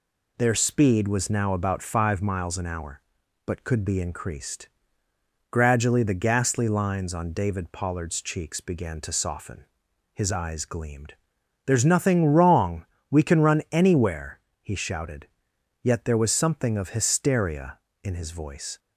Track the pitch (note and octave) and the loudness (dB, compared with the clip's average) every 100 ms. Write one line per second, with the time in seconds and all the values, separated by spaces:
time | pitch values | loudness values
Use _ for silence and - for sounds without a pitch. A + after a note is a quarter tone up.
0 | _ _ _ - A#2+ G#2+ - - C#3 A2+ | _ _ _ 0 0 2 0 4 4 4
1 | G2+ G2+ - G#2+ G2+ F#2 F#2+ F2+ - A#2 | 2 -2 -2 -2 0 0 -2 -2 -2 0
2 | G#2+ F#2+ G#2 F#2+ F2+ E2+ F2 E2 D2+ C#2 | 2 0 -2 -2 -4 -6 -6 -8 -10 -16
3 | _ _ _ _ - G2+ - B2 G2 F#2+ | _ _ _ _ -8 -8 -2 -2 0 -2
4 | F2 E2+ G2 C#2+ - - - _ _ _ | -4 -6 -10 -10 -12 -14 -16 _ _ _
5 | _ _ _ _ _ A#2+ B2 B2 A#2+ B2 | _ _ _ _ _ 2 4 4 2 2
6 | G#2+ F#2 A2+ A#2+ A#2+ - A2+ G#2 G2+ G2 | 0 0 2 2 0 -2 0 0 -2 -4
7 | F#2 F2 E2+ E2+ G2+ F#2+ E2+ - F#2+ F2+ | -6 -6 -6 -4 -4 -4 -8 -8 -6 -6
8 | E2+ - - G2 D#2 - - E2+ E2+ D#2 | -6 -8 -8 -8 -8 -10 -8 -8 -8 -8
9 | - - F2 D2 - - - _ _ _ | -6 -4 -4 -8 -14 -20 -20 _ _ _
10 | _ - G2 F#2+ E2 D#2+ - E2+ D#2 C#2 | _ -6 -4 -2 -6 -8 -8 -10 -10 -14
11 | D2+ - _ _ _ _ - C3 C#3 F3 | -18 -20 _ _ _ _ 0 4 4 4
12 | G3 F3 D#3 D3+ F3+ D3+ F2+ E2 - _ | 4 4 6 6 6 6 2 -6 -14 _
13 | _ C#3+ D#3 E3+ D#3 D#3 - D#3+ F#3+ D#3+ | _ 2 4 4 4 2 0 4 6 6
14 | G#2+ D#2 C#2+ - _ _ - F#2+ - E2+ | 4 0 -12 -16 _ _ -8 -6 -4 -6
15 | D#2 D2 - _ _ _ _ _ A#2+ A#2 | -6 -12 -16 _ _ _ _ _ 0 0
16 | - A2+ A2 - D#3+ D#3 B2 G#2+ F#2 A2+ | 0 0 2 0 0 0 -2 -2 -4 -2
17 | - - C#3+ B2+ F#2 D2 C2 - _ _ | -2 0 0 2 0 -4 -10 -16 _ _
18 | G2+ F2 D#2 E2+ D2+ C#2 - - _ | -8 -6 -8 -10 -12 -12 -14 -14 _